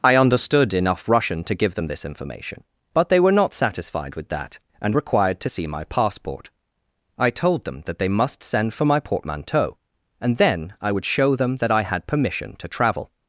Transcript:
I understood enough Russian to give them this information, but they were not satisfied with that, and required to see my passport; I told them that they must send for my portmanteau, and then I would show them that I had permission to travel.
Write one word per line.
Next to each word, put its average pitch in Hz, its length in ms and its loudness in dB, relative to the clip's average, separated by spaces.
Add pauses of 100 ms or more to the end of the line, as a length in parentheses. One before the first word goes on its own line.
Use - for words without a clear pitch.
I 127 120 6
understood 131 580 4
enough 92 340 0
Russian 110 360 0
to 107 120 -4
give 92 200 0
them 85 100 -4
this 76 200 -6
information, 71 580 -12 (300)
but 170 160 2
they 180 100 6
were 190 180 6
not 202 160 2
satisfied 85 640 -4
with 80 140 -10
that, - 280 -8 (240)
and 107 140 -2
required 98 480 2
to - 80 -4
see - 180 -2
my 76 200 -8
passport; - 640 -4 (680)
I 123 140 2
told 175 340 0
them 69 220 -8
that 87 100 -6
they 95 120 0
must 107 340 -2
send 110 320 0
for 156 100 0
my 147 140 4
portmanteau, 78 760 -4 (440)
and 120 160 0
then 98 460 0
I 104 80 0
would 101 160 -2
show 139 320 0
them 127 200 -2
that 113 140 -2
I 110 120 2
had 92 240 -4
permission - 500 -2
to - 100 -14
travel. 110 420 -2 (200)